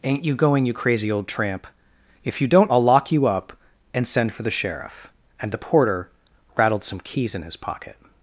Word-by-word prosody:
"Ain't 140 +3 -2
you 145 -3 0
going, 140 -2 +3
you 120 - -1
crazy 115 -3 0
old 105 -2 -3
tramp? 100 -4 -4 0.6
If - - -5
you 135 - +2
don't 190 - +6
I'll 125 - +5
lock 130 +5 +5
you 145 -4 +3
up 95 -5 -2 0.4
and 125 -1 -1
send 120 -2 +1
for - - -11
the - - -2
sheriff;" - - -5 0.3
and - - -5
the - - -4
porter 90 -1 +1 0.5
rattled 110 -2 +2
some 95 -2 -5
keys 120 -2 -4
in 95 - -7
his 85 +1 -9
pocket. - - -11
120 Hz, 205 wpm, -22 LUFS, 105-135 Hz, 0.6 s, don't